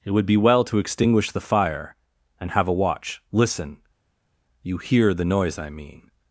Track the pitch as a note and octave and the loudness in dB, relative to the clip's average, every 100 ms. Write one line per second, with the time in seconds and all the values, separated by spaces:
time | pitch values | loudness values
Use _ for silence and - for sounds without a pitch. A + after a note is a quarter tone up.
0 | G2+ G#2 G2 G#2+ A2+ B2 A#2+ G#2 G2 - | 0 0 2 4 6 4 2 -2 -2 -2
1 | - A2+ G#2 G2+ - G#2+ F2+ D2 D2+ _ | 2 2 0 -8 -2 0 0 -4 -12 _
2 | _ _ _ _ F2+ G2+ F2+ F2+ F#2+ - | _ _ _ _ -4 -2 0 0 -2 -4
3 | - - _ G#2 A#2 - D2 - _ _ | -10 -16 _ 0 0 -2 -10 -14 _ _
4 | _ _ _ _ _ _ F2 F#2 - B2 | _ _ _ _ _ _ -8 -8 0 4
5 | A2 F2 F2 G2 F2+ - D2+ D2+ D2 C#2+ | 4 2 0 0 0 -4 -12 -14 -16 -20
6 | _ _ _ | _ _ _